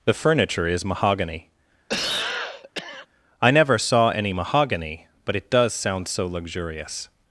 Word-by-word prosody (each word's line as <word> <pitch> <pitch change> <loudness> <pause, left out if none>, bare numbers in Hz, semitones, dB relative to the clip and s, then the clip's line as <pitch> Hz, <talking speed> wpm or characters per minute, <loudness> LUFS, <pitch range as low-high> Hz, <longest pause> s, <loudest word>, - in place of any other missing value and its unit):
The - - +3
furniture 155 - +2
is 90 +1 -1
mahogany. 95 -4 -2 1.9
I 120 - +8
never 155 -4 +6
saw 115 +1 +4
any 105 -3 -1
mahogany, 85 - -1 0.2
but - - -3
it 100 - -5
does 120 -3 +4
sound 95 -3 -3
so 95 - -2
luxurious. 85 -3 -8
95 Hz, 125 wpm, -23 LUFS, 85-115 Hz, 1.9 s, I